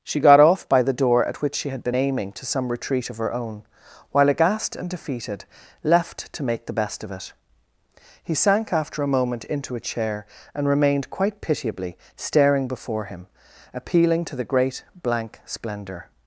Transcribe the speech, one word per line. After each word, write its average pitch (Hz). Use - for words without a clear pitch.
She -
got 143
off 165
by 131
the 123
door 123
at -
which 147
she -
had 131
been 123
aiming 127
to -
some 127
retreat 123
of 110
her 113
own, 113
while 143
aghast 185
and 180
defeated, 123
left -
to 147
make 120
the 117
best 107
of 101
it, -
he 165
sank 208
after 156
a 143
moment 127
into 139
a 117
chair 107
and 143
remained 143
quite 208
pitiably 95
staring 139
before 110
him, 92
appealing 165
to 143
the 120
great 131
blank 117
splendour. 101